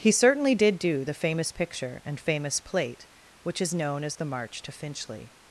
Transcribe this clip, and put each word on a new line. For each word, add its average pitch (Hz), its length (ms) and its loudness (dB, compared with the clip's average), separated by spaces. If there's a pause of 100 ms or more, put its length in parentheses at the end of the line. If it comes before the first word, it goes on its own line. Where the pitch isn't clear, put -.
He 220 100 8
certainly 269 440 6
did 208 240 4
do 147 260 0
the 151 80 -4
famous 160 380 -2
picture 131 520 -6
and 147 160 -8
famous 147 400 -2
plate 135 460 -4 (380)
which 175 180 -4
is 175 100 0
known 147 320 -2
as 147 120 -4
the" 165 100 -6
March 127 380 -8
to - 80 -12
Finchley." 117 600 -12 (200)